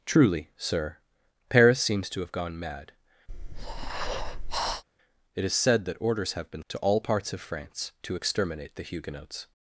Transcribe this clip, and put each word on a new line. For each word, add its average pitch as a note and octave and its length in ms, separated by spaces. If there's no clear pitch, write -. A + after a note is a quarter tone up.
"Truly, G2 520
sir, D#2 400
Paris A#2+ 320
seems G2+ 280
to G2 120
have F2 100
gone E2+ 280
mad. D2 320
It F#2+ 100
is F#2+ 100
said A2+ 320
that - 140
orders A2 340
have E2+ 160
been E2 200
to - 100
all G#2 220
parts - 320
of - 80
France, - 520
to F#2 120
exterminate D#2+ 600
the F2 80
Huguenots." D2+ 640